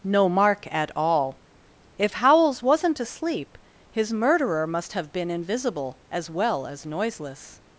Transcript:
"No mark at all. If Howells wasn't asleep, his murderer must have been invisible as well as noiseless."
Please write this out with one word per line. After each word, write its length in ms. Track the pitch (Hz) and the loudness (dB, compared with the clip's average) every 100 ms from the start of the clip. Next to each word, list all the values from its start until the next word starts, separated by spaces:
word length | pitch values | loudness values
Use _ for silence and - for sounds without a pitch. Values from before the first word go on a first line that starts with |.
"No 240 | 190 202 190 | 2 2 4
mark 380 | 185 208 202 - | 4 2 2 -4
at 180 | 156 151 - | -4 -4 -2
all. 440 | 160 160 135 - _ _ _ _ _ - | 2 2 0 -6 _ _ _ _ _ -4
If 160 | 208 | -4
Howells 480 | - 247 320 320 254 | 2 6 6 6 2
wasn't 380 | 247 311 349 302 | 2 2 2 0
asleep, 580 | 233 - 330 247 139 - _ _ _ | -4 -6 -4 -4 -8 -16 _ _ _
his 220 | 226 214 | -4 -2
murderer 540 | 220 240 339 254 156 160 | 0 2 2 2 0 -2
must 280 | 170 - | -4 -4
have 180 | 202 151 | -6 -4
been 180 | 180 175 | -4 -4
invisible 720 | 170 170 240 254 160 131 - _ | -4 -4 -2 -2 -4 -8 -10 _
as 200 | 175 160 | -8 -6
well 360 | 165 233 156 127 | -2 -2 -2 -6
as 200 | 143 156 | -12 -8
noiseless." 760 | 156 226 226 147 135 - - _ | -4 -4 -6 -12 -12 -20 -20 _